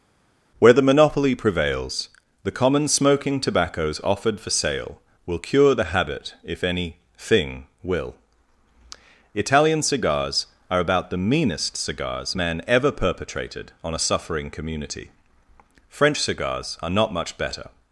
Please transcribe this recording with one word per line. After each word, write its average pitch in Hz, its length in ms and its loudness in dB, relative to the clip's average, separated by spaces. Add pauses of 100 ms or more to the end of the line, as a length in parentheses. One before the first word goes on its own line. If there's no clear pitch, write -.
(600)
Where 113 120 10
the 131 100 8
monopoly 139 520 4
prevails, 73 760 -2 (340)
the 98 80 -2
common 143 360 2
smoking 139 540 2
tobaccos 82 640 -2
offered 101 340 -2
for - 120 -10
sale 69 480 -4 (260)
will 85 140 -4
cure 139 380 4
the 107 160 -2
habit 80 520 -2
if 82 200 -6
any 87 340 -4 (200)
thing 67 500 0 (160)
will. 80 320 -4 (1160)
Italian 151 480 2
cigars 76 680 -2 (220)
are 90 120 0
about 90 280 0
the 92 80 -4
meanest 107 600 -2
cigars 65 600 -6
man 85 320 -4
ever 127 240 2
perpetrated 73 840 -6 (120)
on 80 100 -6
a 78 40 -6
suffering 80 500 -4
community. 76 600 -8 (800)
French 147 280 2
cigars 67 640 -4
are 82 80 -4
not 101 220 2
much 82 240 -6
better. - 320 -8 (240)